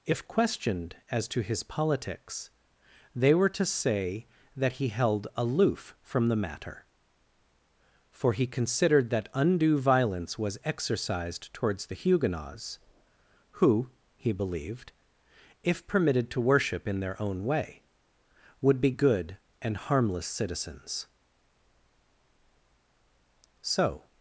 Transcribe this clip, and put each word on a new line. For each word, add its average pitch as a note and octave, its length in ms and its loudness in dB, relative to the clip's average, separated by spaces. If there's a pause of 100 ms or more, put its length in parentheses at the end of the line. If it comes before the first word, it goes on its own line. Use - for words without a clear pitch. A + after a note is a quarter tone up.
If - 220 -2
questioned G2+ 680 -2 (160)
as A2+ 160 -2
to - 140 -2
his G#2 200 -4
politics, - 880 -4 (640)
they C3 200 6
were F#3+ 140 4
to F#3+ 160 0
say G2+ 600 -2 (300)
that C3 180 -2
he C3+ 140 -4
held G#2+ 480 0
aloof B2 680 0
from A#2 260 0
the A#2 80 2
matter, F2 500 -6 (1200)
for - 240 0
he B2 140 0
considered B2+ 640 2
that A2 240 -2
undue D#3 420 4
violence B2+ 640 2
was G#2 240 -2
exercised F#2 880 -6
towards G#2 320 -2
the F#2+ 100 -10
Huguenots; G#2+ 840 -2 (720)
who, B2+ 380 2 (260)
he - 160 -2
believed, F#2 600 -6 (720)
if F3 220 -4
permitted C3+ 460 2
to C3 100 -2
worship B2 460 2
in G2 120 -2
their F#2+ 220 -4
own G2 240 -4
way, C#3 380 -4 (760)
would C3+ 220 4
be C3+ 100 4
good G#2 480 2 (240)
and G#2+ 160 -2
harmless G2+ 520 0
citizens. - 800 -6 (2500)
So G#2+ 460 -2 (120)